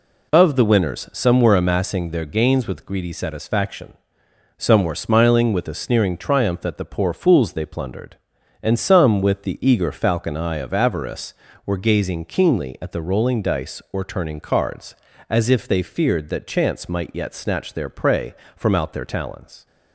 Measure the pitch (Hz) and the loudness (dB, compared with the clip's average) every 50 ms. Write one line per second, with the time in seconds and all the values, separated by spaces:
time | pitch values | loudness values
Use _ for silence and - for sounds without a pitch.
0 | _ _ _ _ _ _ - 165 185 165 135 131 117 104 110 98 87 73 60 - | _ _ _ _ _ _ 4 4 4 6 4 2 4 6 4 4 4 0 -4 -8
1 | - - - - - 123 123 127 120 113 104 92 90 90 90 90 92 - - 92 | -12 -14 -12 0 2 4 4 6 6 6 6 4 4 2 2 0 -2 -2 -4 -4
2 | 87 82 80 82 80 76 82 107 117 127 135 135 117 98 90 76 _ - 98 95 | -4 -2 -4 -6 -6 -4 -2 0 0 2 0 0 -2 -4 -8 -8 _ -6 -6 -6
3 | 87 87 85 - 92 82 - - - - - 104 98 98 - - - - - _ | -4 -6 -8 -6 -8 -8 -8 -10 -8 -4 -2 -2 -2 -4 -6 -16 -16 -18 -18 _
4 | _ _ _ _ _ _ _ _ _ _ _ _ - - 113 104 92 85 76 - | _ _ _ _ _ _ _ _ _ _ _ _ 2 4 4 4 4 2 -2 -6
5 | - - 110 113 117 120 120 117 120 117 104 90 - - - - - - 123 117 | -2 2 4 4 6 6 4 4 2 2 0 -2 -4 -4 -10 -10 -4 0 2 2
6 | 107 92 90 - - - 143 139 120 95 87 - - 87 78 - 85 _ - - | 2 0 -2 -4 -2 -2 0 0 2 0 -2 -2 -6 -8 -6 -6 -12 _ -4 -2
7 | 98 87 82 - - 180 180 151 113 90 - 80 78 - - 85 71 64 - - | -2 -2 -2 0 4 4 4 4 4 2 -2 -6 -8 -6 -6 -8 -8 -8 -10 -14
8 | 50 50 - _ _ _ _ _ _ _ _ _ - 110 117 113 - - 190 180 | -16 -18 -20 _ _ _ _ _ _ _ _ _ 0 0 0 0 4 4 6 6
9 | 151 117 104 98 95 98 95 - - 98 85 - - 135 127 98 90 76 - - | 6 6 4 4 2 2 0 0 -4 -6 -6 0 2 2 2 2 2 -2 -2 -2
10 | - 101 87 85 - 80 76 78 82 85 80 76 65 60 90 101 117 127 98 80 | 0 0 0 0 -4 -6 -6 -4 -4 -4 -4 -4 -4 -4 -2 0 0 0 0 -4
11 | 65 58 55 - - - _ _ _ - - - _ - 101 95 98 113 107 107 | -6 -6 -8 -10 -14 -16 _ _ _ -20 -20 -14 _ -6 -6 -2 0 2 2 2
12 | 98 90 90 82 82 - - - 185 175 131 92 71 65 - - - 87 - 85 | 2 0 -4 -4 -6 -6 -2 2 2 2 2 0 -2 -6 -8 -10 -12 -8 -6 -6
13 | 80 85 95 104 117 127 127 113 92 95 78 67 67 - - - - _ - 95 | -4 -2 -2 0 0 0 -2 -2 -2 -2 -2 -2 -4 -8 -14 -18 -18 _ -8 -8
14 | 95 - - 98 85 78 76 78 - - 135 107 71 50 50 - - - - _ | -8 -6 -6 -6 -6 -4 -6 -10 -6 -2 -2 0 0 -2 -8 -12 -18 -20 -20 _
15 | _ _ _ - - _ 107 117 113 113 127 113 - - 104 92 90 - _ - | _ _ _ -20 -10 _ -2 0 2 2 0 0 0 -2 -2 -2 -2 -4 _ -2
16 | 165 131 95 80 76 80 90 78 - - - 180 160 104 71 - - - 87 87 | 0 0 0 -2 -2 -6 -8 -8 -8 -4 -4 -2 -2 -2 -2 -6 -8 -6 -6 -6
17 | 82 - - 85 78 - - - - 110 95 82 - - - 80 73 69 _ - | -6 -6 -8 -8 -8 -8 -10 -8 -6 -4 -4 -4 -6 -8 -8 -8 -8 -8 _ -4
18 | - 143 117 76 60 58 - - - - _ _ - 110 98 87 78 - - 76 | -2 0 0 0 -2 -8 -14 -20 -20 -20 _ _ 0 0 2 2 0 -4 -6 -10
19 | 64 - - 90 76 58 50 50 - _ - - _ _ _ _ _ _ | -8 -6 -6 -6 -6 -8 -10 -14 -20 _ -20 -20 _ _ _ _ _ _